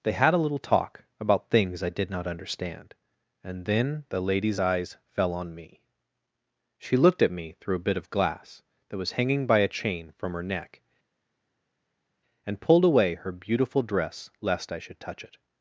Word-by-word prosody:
They 110 - 0
had 155 - +5
a 180 - +4
little 150 -3 0
talk - - 0 0.2
about - - +1
things 95 -6 +3
I 85 - 0
did 100 +2 -4
not 90 -2 -5
understand 90 0 -7 0.5
and 90 -1 -10
then 125 +9 0
the 95 - -3
lady's 95 +2 0
eyes 90 -1 0
fell 90 -1 -1
on 90 -1 -7
me. 85 -1 -18 0.9
She 130 - 0
looked 180 +7 +6
at - - +6
me 85 -3 -9
through 95 - -2
a 90 - -11
bit 100 -2 +1
of 85 - -12
glass - - -2 0.3
that - - -8
was 95 -1 -3
hanging 135 +2 +1
by 115 -3 +6
a 100 -1 +4
chain 85 -8 -5
from 90 - -6
her 85 0 -5
neck, 90 -3 -6 1.6
and 100 -1 -6
pulled 170 +2 +6
away 115 - +5
her 90 +2 -8
beautiful 115 +9 0
dress 105 -4 -3
lest - - -2
I - - -6
should - - -15
touch - - -11
it. - - -21
95 Hz, 185 wpm, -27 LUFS, 90-120 Hz, 1.6 s, looked